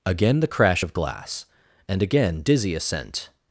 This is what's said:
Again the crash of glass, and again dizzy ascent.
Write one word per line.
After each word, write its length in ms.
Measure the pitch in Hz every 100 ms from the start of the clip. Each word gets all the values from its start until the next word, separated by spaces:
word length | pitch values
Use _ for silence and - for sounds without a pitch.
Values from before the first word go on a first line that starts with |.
Again 360 | - 87 104 147
the 80 | 156
crash 360 | - 104 87
of 120 | 87
glass, 520 | - 73 - - - - _ _ _ -
and 120 | 95
again 420 | 98 143 104 80
dizzy 340 | 76 143 101
ascent. 560 | 76 - 76 55 - - _ _